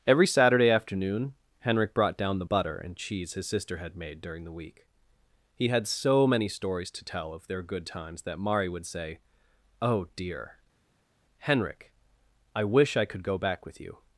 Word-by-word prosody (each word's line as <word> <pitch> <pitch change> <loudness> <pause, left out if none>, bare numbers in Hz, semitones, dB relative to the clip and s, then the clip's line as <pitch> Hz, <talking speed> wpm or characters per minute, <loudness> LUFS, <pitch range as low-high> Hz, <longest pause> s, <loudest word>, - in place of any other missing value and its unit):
Every 155 +8 +9
Saturday 125 -9 +7
afternoon 110 +3 0 0.3
Henrik 115 -3 +1
brought 105 -2 +2
down 95 -2 -1
the 90 - -5
butter 85 - 0
and 90 0 -11
cheese 95 -5 -6
his 95 - -6
sister 100 -4 -3
had 85 +1 -11
made 80 -2 -11
during 85 0 -11
the 85 - -13
week. 80 -1 -15 0.7
He 120 - +2
had 120 -3 +1
so 135 +2 +4
many 120 -5 +4
stories 95 -2 -4
to - - -11
tell 80 0 -7
of 80 - -15
their 95 -1 -5
good 90 -1 -7
times, 80 0 -10
that - - -7
Mari 100 -2 0
would 85 0 -8
say: 80 -1 -8 0.6
"Oh, 110 -7 +1
dear! 90 -2 -9 0.8
Henrik, - - 0 0.6
I 105 -1 0
wish 140 +7 +5
I - - +4
could 100 -2 -8
go 95 -1 -2
back - - -2
with - - -16
you." - - -14
95 Hz, 180 wpm, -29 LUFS, 85-115 Hz, 0.8 s, Every